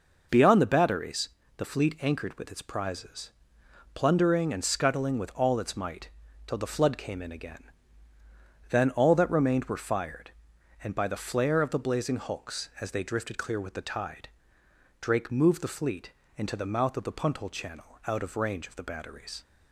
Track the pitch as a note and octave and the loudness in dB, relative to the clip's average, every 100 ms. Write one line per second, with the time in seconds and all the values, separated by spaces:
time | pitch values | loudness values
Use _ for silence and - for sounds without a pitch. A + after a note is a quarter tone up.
0 | _ _ _ A#2+ D#3 A3 A#2 C#3+ E3+ F2+ | _ _ _ 8 10 8 6 6 4 2
1 | D#2+ - - _ _ - - C3+ D#3 D#3+ | -4 -6 -8 _ _ -10 -6 0 0 0
2 | C#3 D3 G2 - - - - G#2+ G2 F2+ | -2 -2 -4 -8 -12 -12 -8 -4 -4 -6
3 | - - - _ _ - - - - - | -10 -16 -16 _ _ -20 -20 -20 -20 0
4 | C#3 F3 F3 E3+ E3 F#2+ - - C#3 C3+ | 4 6 4 4 0 -2 -2 2 2 2
5 | C3+ B2+ F#2 - B2+ A#2+ F#2+ - F2+ D#2+ | -2 -2 -4 0 2 2 -2 -6 -6 -8
6 | - - - - - A2+ G#2 - D3+ B2+ | -16 -18 -20 -20 -8 -6 -4 2 2 2
7 | - F#2 F2 E2 E2 E2 - _ _ - | -8 -8 -10 -10 -12 -14 -20 _ _ -20
8 | - - - - - _ - A#2+ B2+ B2 | -20 -20 -20 -20 -20 _ 0 2 2 4
9 | C#3 E3 E3+ E3 C3+ B2+ - G2+ - G2+ | 6 6 4 4 4 2 -2 -8 -2 -2
10 | E2 - - - - _ _ - G#2+ G2 | -2 -10 -18 -20 -20 _ _ -12 -6 -2
11 | G2+ G2 - B2 C3+ D#3+ D3+ D3 C3 B2 | -2 -2 -2 0 2 2 0 -2 0 -2
12 | A#2+ B2 - F#2 - - - - G2+ G2+ | 0 -4 -4 -8 -8 -10 -10 -10 -6 -6
13 | F#2 A#2 - - - A2 F#2+ - - A2+ | -2 -4 -4 -8 -4 -6 -4 -8 -6 -6
14 | F2+ D#2 - _ _ _ _ _ _ _ | -6 -10 -20 _ _ _ _ _ _ _
15 | - A#2 - A#2+ D#3+ E3 - - D3 F#2+ | 0 0 2 4 4 4 -4 -4 -4 -4
16 | - _ _ - G#2+ G#2 G2 A2 B2+ - | -12 _ _ -6 -6 -4 -2 0 0 -2
17 | G#2 - D#3 C3+ G2+ - F#2+ E2 - - | -6 -2 -2 -2 -8 -8 -12 -14 -20 -12
18 | - A2 G2 A2 A2 F#2+ - - F2 D#2+ | -4 -4 -4 -2 -2 -2 -8 -12 -10 -10
19 | D2+ - - - _ _ _ | -12 -16 -14 -16 _ _ _